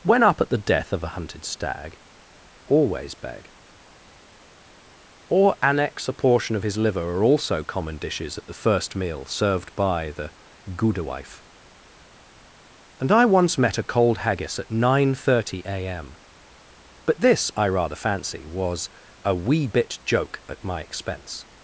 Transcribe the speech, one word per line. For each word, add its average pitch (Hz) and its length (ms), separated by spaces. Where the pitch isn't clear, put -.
When 233 200
up 202 180
at - 80
the 113 80
death 90 360
of 87 100
a 82 100
hunted 78 320
stag, 76 520
always 95 460
beg 55 360
or 196 360
annex 143 460
a 131 40
portion 120 440
of 98 80
his 104 120
liver 95 320
are 90 160
also 117 380
common 80 380
dishes 80 360
at - 120
the - 60
first - 420
meal 82 300
served 98 500
by 85 400
the 76 160
"gudewife"; 82 680
and 135 120
I 233 140
once 185 320
met 120 200
a 107 60
cold 120 360
haggis - 380
at - 140
nine 135 420
thirty 117 520
A 95 200
M 80 300
But 160 160
this, 233 340
I 104 140
rather 85 280
fancy, 92 500
was 87 420
"a 98 100
wee 131 320
bit - 380
joke" - 420
at - 160
my 90 160
expense. - 640